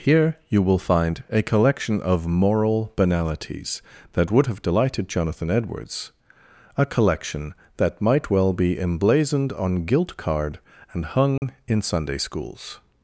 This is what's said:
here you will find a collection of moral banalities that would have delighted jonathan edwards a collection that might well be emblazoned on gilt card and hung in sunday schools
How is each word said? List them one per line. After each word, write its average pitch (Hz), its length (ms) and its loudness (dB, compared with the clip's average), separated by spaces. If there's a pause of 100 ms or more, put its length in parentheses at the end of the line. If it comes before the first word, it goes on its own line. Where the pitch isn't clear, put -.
here 156 360 2 (100)
you 101 140 4
will 92 160 4
find 82 500 0
a 110 140 0
collection 113 580 0
of 87 240 0
moral 107 720 0
banalities 87 880 -2 (300)
that 90 180 2
would 123 160 4
have 101 160 -6
delighted 104 440 0
jonathan 82 440 -4
edwards - 600 -6 (640)
a 139 120 0
collection 80 680 0 (240)
that 87 240 0
might 123 300 0
well 95 200 4
be 90 280 0
emblazoned 127 760 2
on 92 320 -2
gilt 143 320 0
card 76 420 -4 (360)
and 85 100 -4
hung 135 480 -2 (160)
in 107 140 0
sunday 73 340 -4
schools - 640 -10 (240)